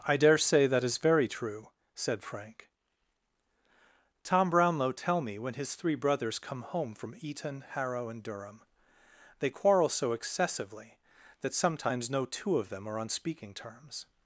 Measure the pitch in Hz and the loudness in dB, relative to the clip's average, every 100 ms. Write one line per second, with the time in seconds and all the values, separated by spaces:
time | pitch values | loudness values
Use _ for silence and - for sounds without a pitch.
0 | - 143 151 156 - 151 139 127 123 - | 2 6 8 6 6 6 6 4 2 0
1 | 160 160 120 - 113 104 110 _ _ - | 4 4 2 -2 -6 -8 -14 _ _ -8
2 | - 110 - 104 107 - - _ _ _ | -4 -4 -6 -12 -12 -20 -20 _ _ _
3 | _ _ _ _ _ _ _ _ _ _ | _ _ _ _ _ _ _ _ _ _
4 | _ _ - 185 185 170 175 160 131 123 | _ _ 0 2 4 6 4 4 0 0
5 | - 175 123 101 127 120 139 - 170 143 | 0 0 -2 -6 -8 -6 -8 -4 -2 0
6 | 143 143 113 - - 131 - 175 135 104 | 2 2 0 -4 -8 -10 -6 -6 -6 -8
7 | 113 175 151 143 151 139 - 143 127 123 | -12 -10 -10 -8 -8 -10 -10 -6 -4 -4
8 | 120 113 110 101 101 107 _ _ _ _ | -6 -8 -10 -10 -12 -18 _ _ _ _
9 | _ - - _ 139 - 202 196 151 - | _ -20 -20 _ -6 2 4 6 4 2
10 | 127 117 - - 180 - 101 107 113 _ | -2 -2 -4 -2 -2 -2 -8 -12 -18 _
11 | _ _ - _ 135 - 175 160 - 127 | _ _ -20 _ -4 0 0 0 -2 -2
12 | 117 135 127 - 208 156 92 98 107 110 | -2 -2 -2 -4 0 -2 -2 -8 -6 -6
13 | 110 - 165 156 104 98 117 117 151 - | -4 -4 -6 -8 -12 -14 -14 -18 -14 -14
14 | - _ | -14 _